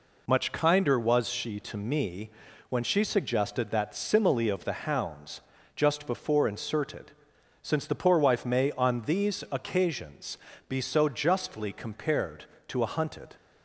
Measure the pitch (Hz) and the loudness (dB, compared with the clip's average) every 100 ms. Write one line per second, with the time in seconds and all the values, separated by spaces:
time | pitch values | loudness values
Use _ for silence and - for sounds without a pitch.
0 | _ _ - 127 - - 160 190 170 127 | _ _ 0 2 2 0 2 4 4 2
1 | 113 123 113 - 120 104 - 104 107 151 | 4 2 2 -6 -6 -8 -6 -6 -2 -2
2 | 101 90 110 - - - _ 123 117 202 | -2 -6 -12 -14 -20 -20 _ -2 0 0
3 | 214 202 139 113 101 - 110 110 104 - | 2 0 0 0 0 -2 0 0 -2 -6
4 | - 214 202 123 117 98 - 90 - 143 | 2 4 4 4 2 0 -4 -6 -2 -2
5 | 92 73 76 - _ _ _ - 147 - | -2 -8 -16 -16 _ _ _ 0 2 2
6 | - 120 - 147 123 104 - 156 139 78 | -6 -4 2 2 2 -2 -2 -2 -2 -8
7 | - - _ _ _ _ - 147 - 135 | -16 -20 _ _ _ _ -2 -2 0 2
8 | 185 175 143 123 123 127 139 143 127 123 | 4 6 6 4 2 2 2 2 0 2
9 | 110 190 202 196 - 139 - 180 180 147 | 0 0 0 -2 -6 -6 -2 0 0 -2
10 | 78 71 - - - - _ 131 - 156 | -10 -14 -14 -14 -16 -20 _ -6 0 2
11 | 151 117 147 185 - 113 107 - 117 101 | 2 2 0 0 -2 -6 -6 -6 -10 -6
12 | - 147 87 76 - - - 127 113 - | 0 0 -2 -8 -20 -20 -6 -2 -2 0
13 | 156 - 65 - _ _ | -4 -6 -18 -20 _ _